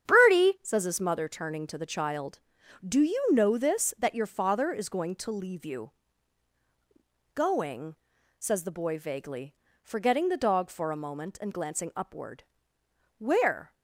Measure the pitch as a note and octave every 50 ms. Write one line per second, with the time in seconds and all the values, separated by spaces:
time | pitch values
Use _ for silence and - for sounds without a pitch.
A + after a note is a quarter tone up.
0 | _ - G4 A#4 B4 A4+ F#4+ F4 F4+ F#4+ G4 _ _ - - G#3+ F3 F3+ E3 -
1 | F#3+ F3 E3+ - D#3 D3+ - - E3+ D#3+ D#3 D#3 D#3 D3+ - D3+ E3 - - E3
2 | D#3 D3 D3+ D3 C#3 C#3 - _ _ _ _ _ _ - - - - F#3 A3 C#4
3 | D4+ D#4+ G4+ C5 C#5+ B4 D#4 A3+ G#3 G3+ A3+ A#3+ B3+ D4 F#4 A4+ - - - -
4 | B3 A3 - A#3 G#3+ F#3+ - - F#3+ F#3+ G3+ G#3 C4+ F4 - - G3 - - F#3
5 | D#3+ E3+ F#3 - - A#3 A3 G3+ F#3 F#3 F#3 E3 - D#3 C3 B2 A2 C3 _ _
6 | _ _ _ _ _ _ _ _ _ _ _ _ _ _ _ _ _ _ _ _
7 | _ _ _ _ _ _ _ - D4+ F#4 G4 C#4 E3+ C#3+ B2+ A2+ D3 D#3+ D#3 _
8 | _ _ _ _ _ _ _ _ - - A3 F#3 D#3+ F#3 D#3+ E3+ E3 E3 D#3+ D#3
9 | D#3 D#3+ C3+ C#3 - D3 C3+ B2 C3+ D3 _ _ _ _ _ _ _ - - A3
10 | F#3+ B3 B3 C#4+ F4 F#4 F4+ C#4 B3+ G#3+ F#3+ F#3 F3+ - - - E3 D#3 D#3 D3+
11 | D3+ D3 C#3+ D3 D#3 F#3+ - - G#3+ G#3 F#3 F3+ E3 D3+ D#3 - F3+ E3 _ -
12 | F#3+ _ - D3+ C3 - - - _ _ _ _ _ _ _ _ _ _ _ _
13 | _ _ _ _ G#3+ A#3 E4 A#4 A#4+ A3+ B2+ D2+ D#2 - _ _